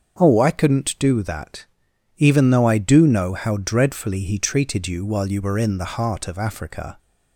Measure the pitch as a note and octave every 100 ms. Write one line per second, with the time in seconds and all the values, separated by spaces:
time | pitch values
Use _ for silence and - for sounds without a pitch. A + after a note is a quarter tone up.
0 | _ - F3 A2 C#3 - D3+ C#3 - -
1 | C3+ A#2+ F#2 D#2 - - - _ _ _
2 | _ _ D3 C#3+ C3 B2+ A#2 A2 F#2+ C#3+
3 | D#3+ A2 F2+ F#2+ A#2 G#2 F#2 A2+ C3+ -
4 | G#2+ F#2+ F#2 G2+ - C#3 C#3 G#2 F2+ F2
5 | G2+ G#2 G2 G2 G2 G2+ A2+ F#2+ E2+ -
6 | A#2 F#2 - F2+ G#2+ - D#2+ - D2+ -
7 | _ _ _